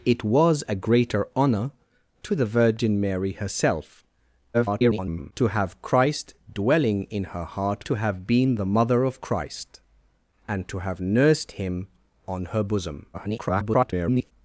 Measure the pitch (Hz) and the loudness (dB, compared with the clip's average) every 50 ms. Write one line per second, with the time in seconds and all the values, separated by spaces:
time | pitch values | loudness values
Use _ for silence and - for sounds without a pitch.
0 | _ 123 120 120 - 107 110 139 165 170 160 143 143 - 107 95 - 110 117 123 | _ 2 0 2 0 2 4 4 6 4 2 0 -2 -6 -6 -4 2 2 4 4
1 | 120 - - 101 101 - _ 127 139 139 113 98 110 139 _ _ _ _ _ _ | 4 2 0 -2 -2 -2 _ 2 2 2 2 0 -2 -4 _ _ _ _ _ _
2 | _ _ _ _ - - 208 156 127 104 110 120 117 113 110 113 120 110 104 101 | _ _ _ _ -6 -4 0 0 0 0 4 4 4 4 4 2 2 2 2 2
3 | 101 98 92 92 98 98 95 - 104 101 - - - 139 92 78 - - - - | 0 0 -2 -2 -2 -4 -4 -6 -8 -8 -4 0 0 0 0 -2 -6 -12 -20 -20
4 | _ _ _ _ _ _ _ _ _ _ - 120 120 104 104 104 120 120 107 98 | _ _ _ _ _ _ _ _ _ _ -2 0 0 0 0 2 2 2 2 0
5 | 92 95 85 85 71 - _ - 127 107 101 110 98 90 - _ - - - 127 | -4 -4 -6 -6 -8 -12 _ -2 -2 0 2 0 -2 -2 -4 _ -4 0 2 4
6 | 127 147 147 - - - - _ _ - - 101 101 113 151 165 143 113 104 98 | 4 2 0 -4 -10 -14 -20 _ _ -10 -6 -2 2 2 2 4 4 2 0 0
7 | 95 _ 113 101 95 - - 87 85 - - 98 98 101 101 - - - 127 104 | -2 _ -6 -6 -6 -6 -8 -10 -10 -8 -6 -4 -2 -2 -2 -4 -4 -4 -4 -2
8 | 113 107 98 92 92 107 120 123 131 131 123 101 98 95 101 110 117 117 123 120 | 0 -2 -2 -4 -2 0 2 2 2 2 0 0 0 0 2 2 2 2 2 0
9 | 131 131 - - - - - 90 73 - - - - _ - - _ _ _ _ | 0 -2 -4 -8 -6 -4 -4 -4 -4 -8 -10 -16 -16 _ -20 -20 _ _ _ _
10 | _ _ _ _ _ _ _ _ _ - 104 92 90 - - 92 92 98 90 90 | _ _ _ _ _ _ _ _ _ -6 -6 -6 -4 -6 -8 -6 -6 -6 -6 -4
11 | 92 92 104 120 139 151 156 151 - - - - 98 92 90 90 95 - _ _ | -2 2 4 4 6 4 4 2 -2 -12 -8 -6 -6 -4 -4 -6 -8 -10 _ _
12 | _ _ _ _ _ - 92 92 90 - - 110 107 98 107 101 87 85 73 69 | _ _ _ _ _ -8 -6 -6 -6 -4 -2 -2 -2 0 -2 -2 -2 -6 -10 -10
13 | - _ - - - 104 110 - - - 92 98 104 107 110 127 131 - - 90 | -14 _ -16 -10 -6 -6 -6 -4 -2 -2 -2 -2 0 0 0 0 0 0 0 -2
14 | 87 110 127 127 - _ _ _ | 0 2 0 0 -2 _ _ _